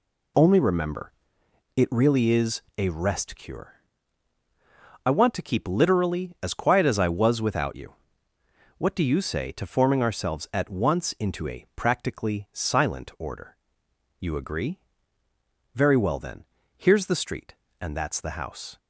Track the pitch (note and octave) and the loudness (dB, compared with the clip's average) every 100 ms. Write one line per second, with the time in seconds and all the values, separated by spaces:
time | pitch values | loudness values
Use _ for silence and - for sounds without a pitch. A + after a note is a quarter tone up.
0 | _ _ _ C#3+ E3 G3 A#2+ F2 D#2 D2 | _ _ _ 4 6 6 4 2 -2 -6
1 | - _ _ _ _ _ _ - B2 A#2 | -10 _ _ _ _ _ _ 0 0 4
2 | C#3+ C3+ A#2 A#2 A2+ - _ - G2 D#2+ | 4 4 4 2 0 -4 _ -4 -4 0
3 | F#2+ F#2 - - - A#1+ - _ _ _ | -2 -2 -8 -14 -14 -14 -14 _ _ _
4 | _ _ _ _ _ _ _ _ - - | _ _ _ _ _ _ _ _ -20 -4
5 | B2+ D3 A#3+ - - A#2 - G2 E3+ F#3 | 0 4 2 0 -4 -4 -2 2 4 4
6 | F3+ F3 F#3 - F3+ - D3 F#3+ D#3 G#2 | 0 -4 -8 -8 -8 -2 2 4 4 2
7 | F2+ E2+ A2 A2+ A2 E2+ C#2+ C2+ B1 _ | 0 2 2 2 -2 -2 -6 -8 -18 _
8 | _ _ _ _ _ _ _ _ F3 - | _ _ _ _ _ _ _ _ -4 0
9 | C3+ D#3+ - D2 C2 - - - C3 C3+ | 2 2 0 -4 -6 -8 -4 2 2 4
10 | A#2+ - F2+ D#2+ - G2+ F2+ F#2 A#2+ F3 | 0 -2 -4 -6 -6 -6 -4 -2 0 0
11 | - - G#2 - D#2 B1 _ - A#2+ B2 | -4 -6 -6 -4 -8 -8 _ -4 -2 0
12 | B2+ - A2 G#2 G2+ - - B2+ C#3 C2+ | -4 -6 -6 -6 -8 -8 -2 0 0 -4
13 | B1+ - D#2 G#1+ - _ _ _ _ _ | -14 -10 -10 -10 -16 _ _ _ _ _
14 | _ _ F2 D2+ C2 D#2 A#2+ F#3 _ _ | _ _ -4 -4 -4 -4 -4 -6 _ _
15 | _ _ _ _ _ _ _ A2+ C#3+ C3+ | _ _ _ _ _ _ _ 0 4 4
16 | F#2+ C#2 C2 G1+ - _ _ _ - G#3 | 2 -2 -8 -14 -20 _ _ _ 4 4
17 | F#3 F3 - D#2+ - _ _ _ F2 D2+ | 2 -4 -4 -8 -10 _ _ _ -8 -4
18 | D#2 - D#2+ G2 B1+ - - - | -6 -6 -8 -8 -10 -10 -16 -18